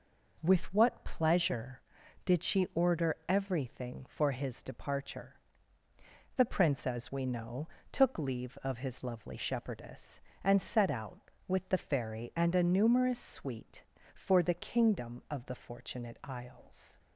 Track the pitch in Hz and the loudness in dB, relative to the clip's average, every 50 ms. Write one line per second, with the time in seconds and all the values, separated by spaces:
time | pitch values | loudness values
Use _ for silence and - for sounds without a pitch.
0 | _ _ _ _ _ _ _ - - 165 190 175 - - 185 202 226 247 - - | _ _ _ _ _ _ _ -4 4 4 4 4 4 0 4 4 4 4 2 -4
1 | - - - - 160 156 170 180 - - 131 113 113 123 127 - _ _ - - | -6 -6 -2 0 2 4 4 4 2 0 -4 -4 -6 -8 -14 -16 _ _ -20 -20
2 | - - - - - - 180 165 - - - 196 185 - - 175 175 175 175 160 | -20 -20 -20 -8 2 2 2 2 2 0 2 2 0 2 0 2 2 2 2 2
3 | 170 165 - _ _ - 185 202 196 196 190 160 131 127 - - 127 123 131 131 | 2 0 0 _ _ 0 0 0 2 0 -2 -2 -2 -4 -8 -8 -8 -8 -8 -10
4 | 131 - - - 156 143 127 123 139 135 120 - - - 139 - - 147 139 139 | -14 -16 -2 0 0 0 2 -2 -4 -6 -6 -6 -8 -10 -10 -6 -4 -4 -4 -4
5 | 139 - - 113 - 123 - _ _ _ _ _ _ _ _ _ _ _ _ - | -4 -8 -12 -12 -12 -14 -20 _ _ _ _ _ _ _ _ _ _ _ _ -20
6 | - - - - - - - - 247 - - - 185 151 139 - - 135 123 123 | -20 -20 -20 -20 -20 -8 0 0 0 0 4 4 4 4 4 2 0 -4 -4 -4
7 | - - 135 135 131 127 123 120 113 120 120 131 156 - - - - - - - | -6 -6 -4 -4 -2 -2 -2 -4 -4 -6 -6 -6 -6 -8 -12 -20 -18 -12 4 4
8 | 269 - - - 147 135 127 123 123 123 - - - 135 127 113 131 131 123 - | 4 4 6 -4 -2 -2 -2 -4 -6 -8 -10 -6 -4 -4 -4 -2 -4 -6 -6 -4
9 | - 123 117 113 - 127 127 117 - - 131 120 - - 113 - - - - - | -6 -6 -6 -8 -10 -10 -8 -6 -4 -4 -4 -4 -4 -6 -10 -8 -10 -14 -14 -14
10 | - - - - - - - - - 190 202 196 - - - 226 202 165 135 113 | -12 -12 -12 -14 -16 -20 -20 -2 2 4 4 4 2 2 2 2 2 2 0 -4
11 | 110 - - - _ - _ _ - - 185 185 - _ - - - _ 147 127 | -4 -8 -12 -18 _ -20 _ _ -4 -2 -2 -2 0 _ -2 -2 0 _ -2 -2
12 | 113 110 110 110 117 120 _ 170 170 170 170 180 175 175 180 190 214 233 240 254 | -2 -4 -6 -6 -8 -6 _ 0 0 2 2 2 2 4 4 4 4 4 4 4
13 | 254 254 247 - - - - - - 139 120 110 - _ - - - _ _ _ | 2 0 -2 -4 -8 -10 -12 -8 -6 -6 -6 -6 -10 _ -20 -20 -20 _ _ _
14 | - - - - - - 190 180 165 175 170 - - - - 240 233 226 202 - | -20 -20 -20 -20 0 4 4 4 4 4 -2 -2 -6 -2 2 4 4 4 4 2
15 | 120 117 120 123 - _ 147 131 123 - 123 - - - - 117 - - - 127 | -4 -8 -10 -12 -8 _ -8 -8 -6 -8 -10 -10 -8 -12 -12 -10 -10 -8 -6 -6
16 | 120 117 117 - - 139 131 123 123 123 127 123 - - - - - - - _ | -6 -8 -10 -12 -10 -8 -8 -8 -8 -12 -16 -20 -20 -20 -16 -16 -16 -16 -16 _
17 | _ _ _ | _ _ _